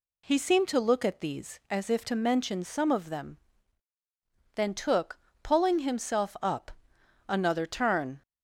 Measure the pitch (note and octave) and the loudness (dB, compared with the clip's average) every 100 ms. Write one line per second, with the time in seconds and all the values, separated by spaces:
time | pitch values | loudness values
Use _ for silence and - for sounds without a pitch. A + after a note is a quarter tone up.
0 | _ _ - C#4 - F#4 F#4+ C#4 A3 B3 | _ _ -2 -2 4 2 4 2 4 2
1 | G#3 - D#3+ C#3 - - _ G3 G3 A#3 | 2 -2 -6 -6 -10 -18 _ -6 0 -2
2 | - A3+ A3+ B3+ B3 F#3 F3+ - D4+ A#3+ | 0 -2 2 2 0 -4 -4 0 2 2
3 | D#3+ D#3 C#3+ D3+ _ _ _ _ _ _ | 0 -8 -8 -16 _ _ _ _ _ _
4 | _ _ _ _ _ - G#3 G3 - G#3 | _ _ _ _ _ -4 -2 -2 2 2
5 | D#3+ - _ _ - D#4 F#4 F4 C4+ A#3+ | 0 -14 _ _ 2 4 4 2 0 -4
6 | - A3 G3+ - G3 D3 - - _ _ | -2 -2 -2 -4 -4 -4 -8 -20 _ _
7 | _ _ - G3 F3+ E3 E3 - A#3+ F3+ | _ _ -4 0 0 0 -4 -2 0 0
8 | C3+ C#3 _ _ | -2 -10 _ _